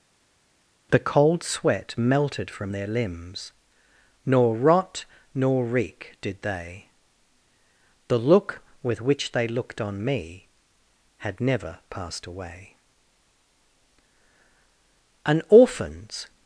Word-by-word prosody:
The - - +5
cold 155 +4 +3
sweat - - -1
melted 125 -4 0
from 100 -1 -9
their 100 0 -6
limbs, 95 -5 -6 0.7
Nor 125 -3 +4
rot 165 +10 +2 0.3
nor 130 -1 +1
reek 120 -5 -4
did 100 -1 -8
they: 95 -1 -8 1.2
The 125 - +2
look 180 - +3 0.2
with 115 -3 -3
which 140 +4 -1
they 120 -3 0
looked 120 0 -7
on 100 -1 -6
me 100 - -5 0.7
Had 100 - -8
never 120 -10 -2
passed - - -9
away. 90 +1 -15 2.5
An 150 +2 +1
orphan's 110 - +6
115 Hz, 100 wpm, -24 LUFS, 100-135 Hz, 2.5 s, orphan's